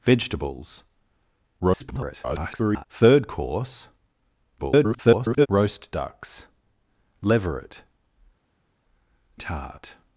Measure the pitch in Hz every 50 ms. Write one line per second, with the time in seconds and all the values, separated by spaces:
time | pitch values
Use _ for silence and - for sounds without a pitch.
0 | _ 123 127 120 - - 90 73 71 69 65 64 - - - - _ _ _ _
1 | _ _ _ _ _ _ _ _ _ _ _ _ 90 92 92 - 131 - - 67
2 | 71 71 71 - - - - 82 82 - - - 113 104 104 - - _ - -
3 | 117 117 135 143 113 - - - 69 62 69 101 127 - - - - - _ _
4 | _ _ _ _ _ _ _ _ _ _ _ _ - - 131 147 143 107 - -
5 | - 120 117 117 123 113 117 151 147 - 98 98 104 104 - - - - - 82
6 | 67 69 - _ - - - - - _ _ _ _ _ _ _ _ _ _ _
7 | _ _ _ _ - 101 113 117 95 87 73 64 - - - - _ _ _ _
8 | _ _ _ _ _ _ _ _ _ _ _ _ _ _ _ _ _ _ _ _
9 | _ _ _ _ _ _ _ - - - 87 78 - - - - - - - _
10 | _ _ _